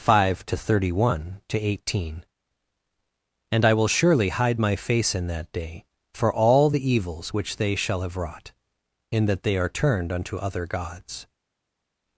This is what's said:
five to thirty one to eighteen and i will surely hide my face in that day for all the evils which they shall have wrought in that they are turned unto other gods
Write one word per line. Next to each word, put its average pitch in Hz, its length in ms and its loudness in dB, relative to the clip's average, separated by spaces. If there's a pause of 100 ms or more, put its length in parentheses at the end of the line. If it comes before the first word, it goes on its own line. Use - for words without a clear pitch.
five 95 420 4
to 92 100 -4
thirty 98 560 0
one 85 360 -8
to 113 100 -2
eighteen 95 640 -4 (1300)
and 110 120 4
i 113 120 6
will 110 120 2
surely 135 420 4
hide 120 300 0
my 104 200 2
face - 360 -2
in 90 140 -2
that 82 240 -6
day 82 360 -10 (260)
for 113 200 0
all 131 380 4
the 135 220 0
evils 87 380 -2
which - 280 -4
they 101 220 -2
shall 95 240 -2
have 92 160 -6
wrought 80 340 -8 (640)
in 110 140 2
that 101 160 0
they 101 140 0
are 90 120 0
turned 95 420 0
unto 90 240 -4
other 95 320 -6
gods 87 600 -10 (920)